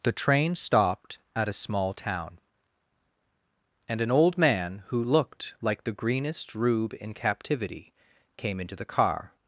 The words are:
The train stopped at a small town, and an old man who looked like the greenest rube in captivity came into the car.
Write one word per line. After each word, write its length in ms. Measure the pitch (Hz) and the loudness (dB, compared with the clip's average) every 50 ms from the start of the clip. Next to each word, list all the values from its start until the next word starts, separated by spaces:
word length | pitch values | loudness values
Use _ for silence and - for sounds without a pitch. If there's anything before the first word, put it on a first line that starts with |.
| - | 0
The 80 | 123 | -2
train 440 | 110 - - - 139 139 151 165 180 | -2 0 2 2 4 4 2 2 0
stopped 640 | - - - 131 113 101 90 95 _ _ _ - _ _ _ _ | 0 2 4 4 4 6 4 0 _ _ _ -20 _ _ _ _
at 140 | 117 110 104 | -2 -2 -2
a 40 | 101 | -2
small 400 | - - - 107 101 95 95 98 | -4 -4 -2 -2 -2 0 -2 -4
town, 460 | - - 113 95 87 82 80 87 - _ _ _ _ _ _ _ _ _ _ _ _ _ _ _ _ _ _ _ _ _ _ _ _ _ _ _ _ _ | -4 -6 -6 -4 -4 -6 -10 -14 -20 _ _ _ _ _ _ _ _ _ _ _ _ _ _ _ _ _ _ _ _ _ _ _ _ _ _ _ _ _
and 140 | - 117 110 | -6 -2 -2
an 80 | 117 113 | 0 2
old 260 | 123 143 160 180 175 | 4 4 4 4 4
man 480 | 180 165 147 110 92 90 87 95 98 - | 4 4 4 4 2 -2 -6 -8 -12 -10
who 160 | - 127 120 | -4 -2 -2
looked 540 | 117 120 135 156 131 _ - _ - - - _ | 0 4 4 2 2 _ -8 _ -14 -14 -10 _
like 220 | - 110 107 - | -2 -2 -2 0
the 160 | _ 120 104 - | _ -8 -6 -2
greenest 560 | - 113 123 135 139 147 160 - - - - | -2 -2 -2 -2 -2 -6 -6 -8 -10 -10 -4
rube 400 | 110 117 123 117 113 110 107 - - | 0 2 2 2 2 0 -2 -6 -10
in 120 | 104 107 | -10 -12
captivity 800 | 104 - - 110 101 _ - - 151 123 107 87 85 80 - _ _ _ _ _ _ _ _ _ _ | -10 -2 0 -2 -2 _ -2 -2 -2 -2 -2 -6 -6 -12 -14 _ _ _ _ _ _ _ _ _ _
came 240 | - - 107 98 95 | -6 -6 -4 -4 -4
into 160 | 92 87 98 | -6 -8 -8
the 80 | - - | -10 -10
car. 480 | - - - 117 92 78 - - - _ _ _ | -2 2 2 4 4 2 -2 -8 -14 _ _ _